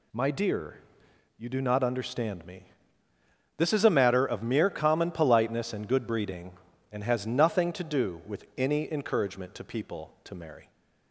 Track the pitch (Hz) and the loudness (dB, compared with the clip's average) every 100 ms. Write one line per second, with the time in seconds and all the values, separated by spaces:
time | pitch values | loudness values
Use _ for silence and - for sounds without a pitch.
0 | _ 110 135 143 202 110 76 - - _ | _ -2 -2 0 0 0 -4 -14 -20 _
1 | _ _ _ _ 120 127 131 127 127 127 | _ _ _ _ -6 -2 2 2 2 -2
2 | 123 - 110 92 80 92 92 _ _ _ | -6 -4 -4 -4 -10 -16 -18 _ _ _
3 | _ _ _ _ _ - - 214 208 156 | _ _ _ _ _ -4 0 4 6 6
4 | 123 123 131 113 113 135 190 - 151 156 | 6 4 2 -2 0 2 2 2 0 2
5 | 170 170 147 117 110 117 117 104 104 131 | 0 2 6 6 4 -2 -4 -8 0 0
6 | 117 113 101 87 90 90 - _ _ 104 | 0 -4 -4 -6 -12 -16 -20 _ _ -8
7 | 107 117 107 127 165 185 175 170 160 147 | -2 -2 0 4 4 4 -2 -4 -4 -2
8 | 107 85 101 104 - - 131 151 151 147 | -2 -4 -10 -10 -10 -4 0 0 -2 -6
9 | - 123 101 95 90 - 104 113 - 82 | -2 -2 -2 -4 -12 -10 -8 -8 -6 -10
10 | 78 _ - 90 82 73 - _ _ _ | -10 _ -14 -12 -12 -14 -20 _ _ _
11 | _ | _